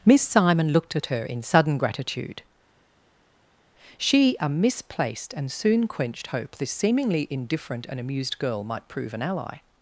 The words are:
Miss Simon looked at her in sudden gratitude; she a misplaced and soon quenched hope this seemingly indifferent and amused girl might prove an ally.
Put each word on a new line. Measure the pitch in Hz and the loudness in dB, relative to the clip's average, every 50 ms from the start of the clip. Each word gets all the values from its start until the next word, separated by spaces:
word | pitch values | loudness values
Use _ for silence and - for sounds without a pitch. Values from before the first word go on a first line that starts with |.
| - | 8
Miss | 208 269 277 | 8 8 8
Simon | - - - 226 180 175 175 165 160 156 | 6 4 4 4 6 6 4 4 2 4
looked | 147 165 - _ - | 2 2 0 _ -6
at | 156 - | -6 -4
her | - 135 117 113 | -2 -4 -4 -4
in | - 123 120 113 | -6 -8 -8 -4
sudden | - - 165 151 156 147 | 4 4 6 6 6 0
gratitude; | 135 135 113 110 - 131 - - 123 127 - - - - _ _ _ _ _ _ _ _ _ _ _ _ _ _ _ _ _ _ _ _ _ _ _ _ _ _ _ - - - | 0 0 -2 -2 -4 -8 -6 -6 -8 -8 -8 -12 -16 -20 _ _ _ _ _ _ _ _ _ _ _ _ _ _ _ _ _ _ _ _ _ _ _ _ _ _ _ -20 -20 -12
she | _ - - - 277 277 254 - - | _ -2 2 4 6 6 4 2 2
a | 156 143 | -2 -2
misplaced | 143 160 190 254 - - - _ - - 143 113 110 - - - - | 0 2 2 2 0 -2 -12 _ -4 -4 -4 -2 -4 -8 -12 -10 -8
and | 151 139 131 | -6 -6 -6
soon | - - - 214 220 233 233 | -6 0 2 2 4 4 0
quenched | 220 - - 135 120 117 - - | -2 -2 -4 -4 -4 -4 -10 -10
hope | - - 127 110 - - | -6 -6 -6 -6 -8 -8
this | - 139 - | -8 -6 -6
seemingly | - - - 208 240 269 285 233 175 156 139 - | -2 -2 0 2 2 2 0 0 0 -2 -2 -4
indifferent | 143 135 123 113 160 156 - - 127 117 120 - | -6 -6 -4 -4 -6 -6 -4 -8 -8 -8 -8 -10
and | 131 127 | -10 -8
amused | 120 131 139 135 131 - - _ | -6 -6 -4 -4 -4 -6 -6 _
girl | 143 127 113 104 104 | -4 -4 -2 -4 -6
might | 110 117 - _ _ | -6 -8 -8 _ _
prove | - 139 123 110 110 | -8 -8 -6 -6 -6
an | 110 | -6
ally. | 127 175 190 165 - - - - _ _ _ _ | -4 -4 -4 -6 -6 -10 -12 -16 _ _ _ _